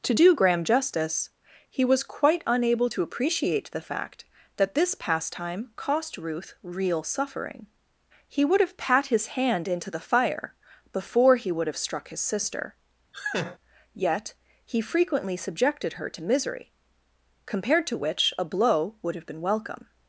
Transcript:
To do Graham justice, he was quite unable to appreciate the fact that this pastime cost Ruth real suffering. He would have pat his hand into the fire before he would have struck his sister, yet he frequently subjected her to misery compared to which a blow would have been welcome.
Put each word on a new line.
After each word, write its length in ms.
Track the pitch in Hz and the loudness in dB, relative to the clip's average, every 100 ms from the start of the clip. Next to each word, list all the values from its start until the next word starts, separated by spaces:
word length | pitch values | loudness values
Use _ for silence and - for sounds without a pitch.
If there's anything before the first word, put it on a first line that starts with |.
To 100 | - | 0
do 240 | 226 349 311 | 6 6 8
Graham 280 | 190 175 | 4 4
justice, 640 | 165 240 262 160 160 - - _ _ - _ | 2 2 2 -4 -2 -4 -8 _ _ -20 _
he 160 | - | -2
was 200 | 254 262 | 2 2
quite 400 | - - 294 339 - | 0 2 2 4 0
unable 420 | 247 240 233 240 | 0 2 2 0
to 120 | - | 0
appreciate 720 | 170 - 277 - - 156 - | -4 -2 -2 0 0 0 -2
the 140 | 160 | -10
fact 400 | - - - - - _ _ - | -6 -6 -6 -14 -20 _ _ -2
that 180 | 190 | 0
this 180 | 285 339 | 2 0
pastime 800 | - - 165 - - 175 185 254 - | -2 -2 -2 -2 -8 -6 -6 -8 -8
cost 400 | - 302 320 - | -2 -2 -2 -8
Ruth 380 | 165 156 - - | -6 -6 -8 -16
real 400 | 175 175 190 160 | -10 -2 0 0
suffering. 680 | 151 - 277 - - - 214 _ _ _ _ _ _ | -2 -4 -4 -6 -8 -10 -18 _ _ _ _ _ _
He 160 | - | 0
would 160 | 285 392 | 4 4
have 160 | 359 | 2
pat 320 | - - 254 - | -2 2 2 4
his 200 | 220 - | -2 0
hand 420 | - 262 185 170 | -2 0 0 -2
into 200 | 175 180 | -4 -4
the 120 | 160 | -10
fire 520 | - 240 233 - - _ _ - _ | 0 2 2 -2 -10 _ _ -20 _
before 460 | - - 233 247 254 | -8 0 6 6 6
he 140 | - | 2
would 160 | 165 156 | -2 -2
have 100 | 147 | -4
struck 320 | - 151 - | -6 -6 -8
his 120 | 165 | -8
sister, 540 | - 208 - - - _ _ _ _ - 855 392 - - _ _ _ | -4 -4 -4 -6 -8 _ _ _ _ -10 -6 -4 -4 -10 _ _ _
yet 400 | - 180 175 - - _ _ _ | -2 0 0 -4 -20 _ _ _
he 140 | 233 | -4
frequently 560 | 220 339 349 285 190 180 | 0 0 2 0 -2 -6
subjected 580 | - 165 262 294 175 | -6 0 0 0 -6
her 160 | - - | -6 -10
to 120 | - | -6
misery 500 | 165 269 - - - _ _ _ _ _ _ _ - | 0 0 0 -8 -14 _ _ _ _ _ _ _ -6
compared 380 | 196 202 330 | -4 2 2
to 140 | 320 175 | 2 -4
which 340 | 151 180 - - | -4 0 -2 0
a 60 | |
blow 500 | 170 180 233 165 175 - | -4 2 2 2 0 -4
would 140 | 170 170 | -6 -6
have 100 | - | -10
been 140 | 160 | -6
welcome. 480 | 175 220 220 - - _ | -2 -2 -4 -14 -14 _